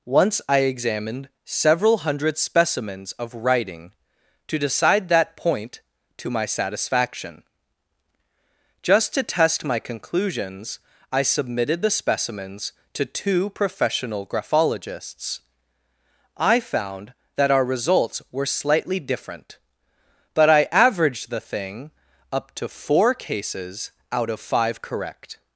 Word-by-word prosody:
"Once 180 +11 +4
I 140 0 +5
examined 125 -1 -2 0.2
several 205 +9 +4
hundred 155 0 -1
specimens 115 - +1
of 120 0 -8
writing 110 -8 -1 0.6
to 155 - -2
decide 175 +7 +3
that 165 -1 +4
point 125 -9 -3 0.4
to - - -7
my 110 -2 -1
satisfaction. 110 +5 -2 1.4
Just 215 0 +4
to 270 - +1
test 165 -7 +2
my 125 -5 0
conclusions 115 - -5 0.3
I 135 +1 +2
submitted 135 - 0
the 215 - +2
specimens 100 - -2 0.2
to - - -1
two 195 0 -1
professional 125 - -2
graphologists. - - -2 1.0
I 225 +4 +4
found 100 - -5 0.2
that 140 -1 +3
our 135 -1 +5
results 130 +2 +1
were 135 +2 -3
slightly 155 +7 +1
different, 140 - -7 0.8
but 155 0 +7
I 150 -1 +7
averaged 165 - +4
the 115 -2 -4
thing 105 +9 -8 0.4
up - - -4
to - - -5
four - - +2
cases 95 0 -6 0.2
out 120 -2 -1
of 110 - -4
five 115 0 0
correct. - - -8
130 Hz, 115 wpm, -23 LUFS, 110-165 Hz, 1.4 s, but